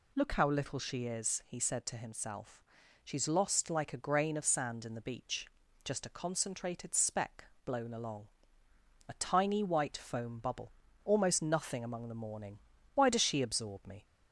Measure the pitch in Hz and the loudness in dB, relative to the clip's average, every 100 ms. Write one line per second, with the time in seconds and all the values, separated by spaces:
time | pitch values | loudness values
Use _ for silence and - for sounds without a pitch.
0 | _ - 277 - 147 143 139 139 - 131 | _ -2 0 4 4 4 0 -4 -4 -4
1 | 120 113 110 - - 123 - 127 - 117 | -2 -2 -2 -4 -6 -4 -2 -2 -6 -10
2 | 117 110 113 101 110 - _ - - - | -10 -8 -6 -8 -12 -20 _ -20 -20 -20
3 | - 143 151 170 202 - - 160 147 131 | -8 -2 2 4 4 2 2 -2 -2 -6
4 | 143 147 156 151 - - 123 117 113 113 | 2 2 2 0 2 2 0 -4 -8 -8
5 | 131 120 - - - _ _ _ - 131 | -6 -8 -6 -6 -6 _ _ _ -6 -4
6 | 113 - 175 185 202 185 185 180 - - | -6 -6 -4 -2 -2 -2 -4 -6 -2 2
7 | - - - - - - - 123 117 117 | 2 2 -2 -6 -20 -10 -4 -4 -4 -6
8 | 117 107 107 _ _ - _ - _ - | -6 -8 -12 _ _ -20 _ -20 _ -20
9 | - - - 185 196 208 202 160 - - | -16 -8 4 4 6 2 2 2 2 -4
10 | - 127 120 117 127 123 110 - - - | -4 -4 -4 -4 -4 -4 -10 -16 -20 -10
11 | - 208 185 175 156 160 - 127 117 117 | 4 4 6 2 2 2 0 -6 -4 -6
12 | 117 113 110 107 104 101 - - - - | -6 -8 -6 -8 -10 -14 -20 -20 -2 4
13 | 269 233 - 147 120 - 110 98 - 98 | 6 6 4 4 2 0 -4 -8 -12 -14
14 | _ _ _ | _ _ _